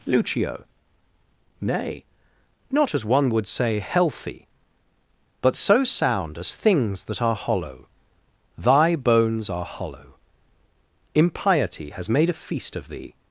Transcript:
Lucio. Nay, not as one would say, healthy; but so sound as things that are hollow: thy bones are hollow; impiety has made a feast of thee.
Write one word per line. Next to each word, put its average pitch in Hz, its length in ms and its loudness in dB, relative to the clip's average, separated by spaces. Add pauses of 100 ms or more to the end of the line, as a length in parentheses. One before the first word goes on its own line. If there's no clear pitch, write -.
Lucio. 104 580 0 (960)
Nay, - 460 -4 (680)
not 285 240 0
as 113 100 -2
one 131 240 2
would 110 180 0
say, 113 320 -2
healthy; - 680 -2 (960)
but 127 140 2
so 240 280 4
sound 101 540 -2
as - 180 -6
things 127 480 2
that - 180 -6
are 117 140 2
hollow: 85 520 -4 (720)
thy 143 380 4
bones 113 540 2
are 87 160 -4
hollow; 69 500 -10 (1000)
impiety 151 760 2
has 90 180 -6
made 147 200 4
a 175 40 -4
feast - 420 -8
of 80 120 -8
thee. 67 260 -12 (160)